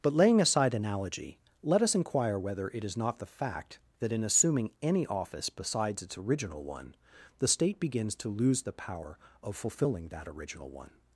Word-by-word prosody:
But 145 -1 +3
laying 205 +7 +8
aside 140 -7 +5
analogy, 100 -5 -5 0.2
let 195 +9 +4
us 230 0 +5
inquire 140 - 0
whether 95 0 -5
it 115 +1 -9
is 100 -2 -6
not 115 0 -3
the - - -10
fact, - - -8 0.2
that 115 - -3
in 110 -1 -1
assuming 120 +2 +5
any 165 +2 +1
office 95 -6 -5
besides 105 -3 -3
its 90 - -11
original 95 - -3
one, 70 -3 -12 0.4
the - - 0
state 185 +4 +3
begins 120 - -3
to 115 - -7
lose 125 +5 +2
the - - -8
power 80 -5 -12 0.2
of - - -8
fulfilling 85 -1 -3
that - - -13
original 70 -1 -12
one. 65 -1 -17
110 Hz, 185 wpm, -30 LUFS, 95-150 Hz, 0.4 s, laying